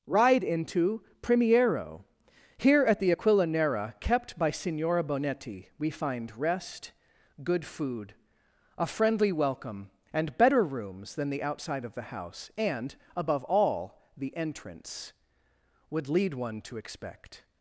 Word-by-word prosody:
ride 250 +5 +6
into 170 +5 0 0.2
Primiero. 240 0 +3 0.5
Here 285 +1 +7
at 220 -5 +4
the 190 -2 +3
"Aquila 200 +1 +5
Nera," 150 -10 0
kept 245 +1 -1
by 160 -4 +2
Signora 170 0 -1
Bonetti, 135 -9 -5
we 155 +1 -1
find 125 -7 -5
rest, 170 +7 -4 0.5
good 175 -3 0
food, 120 -9 -7 0.6
a 170 - 0
friendly 220 0 +2
welcome, 130 - -3 0.2
and 155 -1 -2
better 245 0 +7
rooms 105 - -8
than 145 -2 -3
the 140 0 -4
outside 145 -2 -4
of 115 - -11
the - - -10
house, 85 -1 -10
and, 140 - -2 0.2
above 155 -6 -1
all, 200 +3 +1 0.2
the 135 -1 -7
entrance, 150 - -8 0.8
would 155 -3 -4
lead 180 0 +1
one 115 -4 -6
to 120 - -12
expect. 110 - -13
155 Hz, 135 wpm, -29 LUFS, 130-195 Hz, 0.8 s, Here